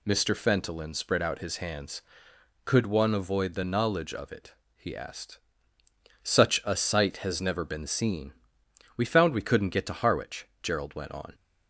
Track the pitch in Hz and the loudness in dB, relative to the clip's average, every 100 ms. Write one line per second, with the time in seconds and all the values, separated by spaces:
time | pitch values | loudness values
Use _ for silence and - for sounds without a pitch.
0 | 104 101 - 101 117 98 87 82 78 78 | 0 0 2 2 2 2 0 -6 -6 -8
1 | - 90 82 - 85 - 87 73 71 - | -2 0 0 -4 -6 -6 -6 -8 -10 -14
2 | _ - - - _ _ - 131 107 107 | _ -20 -20 -20 _ _ 2 4 4 2
3 | 110 107 90 98 95 85 90 98 110 92 | 4 2 0 0 0 -2 -2 0 0 -2
4 | 76 - 71 - - _ _ _ - - | -6 -10 -10 -14 -16 _ _ _ -10 -8
5 | 62 - - - _ _ _ _ _ _ | -10 -12 -16 -18 _ _ _ _ _ _
6 | _ _ - - 113 - 104 98 - 104 | _ _ 2 6 6 4 0 -2 2 2
7 | 101 - 98 85 92 87 78 78 73 - | 2 0 -6 -2 -2 -2 -4 -6 -6 -2
8 | 113 85 71 - _ _ _ _ - - | -2 -2 -8 -16 _ _ _ _ -14 -4
9 | 120 165 170 117 - 110 95 98 - 87 | 4 6 6 2 2 2 4 0 -2 0
10 | 117 80 - - - _ - 80 73 78 | 0 0 -4 -12 -14 _ -4 -4 -4 -8
11 | 71 71 - - _ _ | -8 -10 -12 -16 _ _